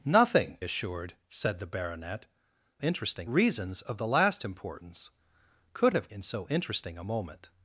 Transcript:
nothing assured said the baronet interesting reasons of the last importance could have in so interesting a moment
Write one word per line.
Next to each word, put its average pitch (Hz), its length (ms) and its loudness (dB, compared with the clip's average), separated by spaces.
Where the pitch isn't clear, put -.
nothing 160 580 6
assured 90 520 -4
said 98 300 -2
the 95 80 -8
baronet 85 580 -6
interesting 117 480 -2
reasons 120 540 2
of 110 160 -6
the 113 80 -2
last 170 360 4
importance 87 680 -8
could 233 200 4
have 131 180 0
in 101 120 -8
so 101 260 -4
interesting 127 480 -2
a 85 60 -8
moment 95 460 -4